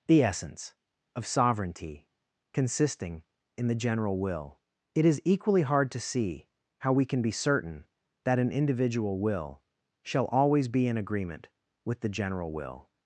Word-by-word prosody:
The 160 -3 +8
essence 100 -8 -3 0.4
of 120 -3 -6
sovereignty 90 - 0 0.4
consisting 125 - -1 0.3
in 120 +1 -1
the 120 - +1
general 110 -4 -1
will, 80 -7 -5 0.4
it 160 0 +4
is 160 -5 +5
equally 190 +2 +4
hard 140 -3 +2
to 125 - -6
see 105 - -3 0.3
how 130 - +1
we 135 +1 +4
can 130 0 -1
be 115 -1 0
certain 85 - -1 0.4
that 125 0 +3
an 125 -1 +2
individual 120 -8 0
will 85 -10 -3 0.4
shall - - 0
always 140 +2 +4
be 125 +1 +2
in 115 -1 0
agreement 100 -6 -5 0.4
with 120 +1 -4
the 110 - -2
general 95 -5 -4
will. 70 -5 -10
115 Hz, 150 wpm, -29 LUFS, 95-130 Hz, 0.4 s, The